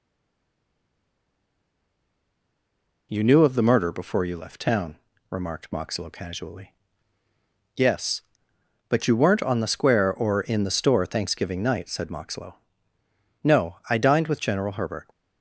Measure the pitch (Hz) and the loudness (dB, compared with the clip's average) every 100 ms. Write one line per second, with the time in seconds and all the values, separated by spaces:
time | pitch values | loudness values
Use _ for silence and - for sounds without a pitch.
0 | _ _ _ _ _ _ _ _ _ _ | _ _ _ _ _ _ _ _ _ _
1 | _ _ _ _ _ _ _ _ _ _ | _ _ _ _ _ _ _ _ _ _
2 | _ _ _ _ _ _ _ _ _ _ | _ _ _ _ _ _ _ _ _ _
3 | _ 104 110 147 151 127 113 123 87 87 | _ 0 6 6 6 4 4 4 2 -6
4 | 87 104 90 87 87 - - 110 82 76 | -6 -4 -4 -6 -10 -6 -2 -2 -4 -12
5 | _ _ _ 95 87 80 - 82 80 - | _ _ _ -6 -6 -8 -8 -8 -8 -10
6 | 82 - 87 87 85 90 98 _ _ _ | -12 -12 -12 -10 -12 -14 -18 _ _ _
7 | _ _ _ _ _ _ _ - 127 87 | _ _ _ _ _ _ _ 0 0 0
8 | - - _ _ _ _ _ _ _ 117 | -6 -8 _ _ _ _ _ _ _ -2
9 | - 117 160 214 - 117 110 - 139 113 | 2 4 4 4 0 -2 -2 0 2 4
10 | 95 - 110 101 - 107 98 - 143 120 | 2 0 0 0 0 -2 0 0 2 2
11 | 90 110 95 - 92 92 117 107 - - | 0 -4 -4 -4 -4 -2 -2 -4 -6 -8
12 | 82 78 76 - 92 - _ _ _ _ | -8 -10 -10 -14 -14 -20 _ _ _ _
13 | _ _ _ _ 147 143 85 - - 113 | _ _ _ _ 2 2 2 -10 -4 2
14 | 135 151 160 147 - 98 101 98 85 78 | 4 4 2 -2 -2 -2 -4 -4 -6 -6
15 | - _ _ _ | -14 _ _ _